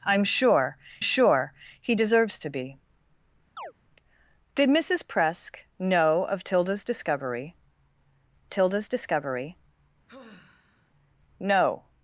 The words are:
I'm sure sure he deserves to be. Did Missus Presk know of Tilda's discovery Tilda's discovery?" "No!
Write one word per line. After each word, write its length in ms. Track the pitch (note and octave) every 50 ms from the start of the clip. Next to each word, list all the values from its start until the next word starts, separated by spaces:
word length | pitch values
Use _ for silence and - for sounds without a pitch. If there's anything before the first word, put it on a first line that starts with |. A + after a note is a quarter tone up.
| -
I'm 200 | G3+ G3+ G3+ G3+
sure 560 | G3 - - C4 B3 F#3+ C#3+ C3 C#3 - _ - - - -
sure 560 | - - - C4 B3+ G3+ D3+ C3 C3+ D3 _ _ - - - _
he 160 | _ - A#3
deserves 460 | G3+ A3+ G#3 A#3 A3+ A3+ G#3 - -
to 100 | - D3
be. 280 | C#3 C3+ B2+ C3 C#3 _ _ _ _ _ _ _ _ _ _ _ _ _ _ _ _ - - D#5 _ _ _ _ _ - _ _ _ _ _ _ _ _ _ _ _
Did 120 | - C#4+ B3+
Missus 360 | C#4 E4 D#4+ - F#4 F4 -
Presk 540 | - - G3+ E3 D#3 F3 - - - - - - _ _ _
know 460 | F#3 F#3 F#3 F3 D#3+ D#3 D#3 F3 F#3+
of 180 | - G3 F#3
Tilda's 420 | - - F#3+ F3+ F3 F#3 G3 G3+ -
discovery 720 | - A#3+ - - - D3 C#3 C#3 B2+ A#2+ A#2+ C3+ E3 - _ _ _ _ _ _ _ _ _ _ _ _ _ _ _ _ _ _ _
Tilda's 400 | - G3+ F#3 F#3 F#3+ G#3 A3 -
discovery?" 680 | - A#3+ - - E3 D3+ C#3 C#3 C3 B2 C3+ D#3 F3+ _ _ _ _ _ _ _ _ _ _ _ - C4+ A#3+ A3 G#3 F3 - _ _ _ _ _ _ _ _ _ _ _ _ _ _ _ _ _ _ _
"No! 440 | - G3 G3+ F#3+ E3 C3 E2 - _ _ _ _